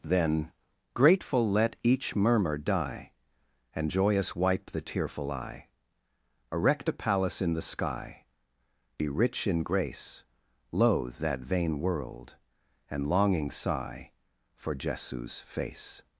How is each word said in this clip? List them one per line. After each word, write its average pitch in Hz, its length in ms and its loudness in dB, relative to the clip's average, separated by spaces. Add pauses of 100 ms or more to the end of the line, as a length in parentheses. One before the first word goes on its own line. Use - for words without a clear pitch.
Then 80 480 2 (420)
grateful 131 560 4
let 107 340 2
each 131 320 2
murmur 98 420 4
die, 78 540 -2 (640)
And 78 160 0
joyous 98 440 2
wipe 92 380 0
the 78 100 -4
tearful 73 480 -4
eye: 60 380 -8 (840)
Erect 117 380 2
a 120 40 0
palace 95 500 0
in 85 120 2
the 80 80 -2
sky 57 640 -6 (720)
Be 76 100 0
rich 92 380 0
in 82 160 2
grace: 78 640 -4 (460)
Loathe 82 460 2
that 73 240 -2
vain 80 400 0
world, 64 560 -4 (540)
and 71 160 -2
longing 87 440 2
sigh 65 600 -6 (420)
For - 200 -6
Jesu's 65 640 -6
face. - 600 -10 (180)